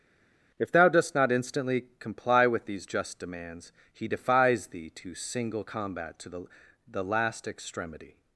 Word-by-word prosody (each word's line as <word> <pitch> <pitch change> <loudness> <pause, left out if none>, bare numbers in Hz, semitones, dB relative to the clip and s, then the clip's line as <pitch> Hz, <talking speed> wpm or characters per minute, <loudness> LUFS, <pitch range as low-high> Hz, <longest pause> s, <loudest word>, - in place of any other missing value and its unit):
If 115 - -3
thou 175 +2 +9
dost 165 -2 +3
not 135 -2 +4
instantly 125 0 -1
comply 125 +3 +3
with 115 -2 0
these 100 -3 -9
just - - -6
demands, 85 -1 -12 0.2
he 110 - -8
defies 125 0 +3
thee 80 -3 -13
to - - -14
single 110 -4 -5
combat 95 -6 -8
to - - -14
the 90 0 -12 0.4
the 95 - -5
last 110 +3 -2
extremity." 80 -3 -11
115 Hz, 150 wpm, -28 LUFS, 90-125 Hz, 0.4 s, thou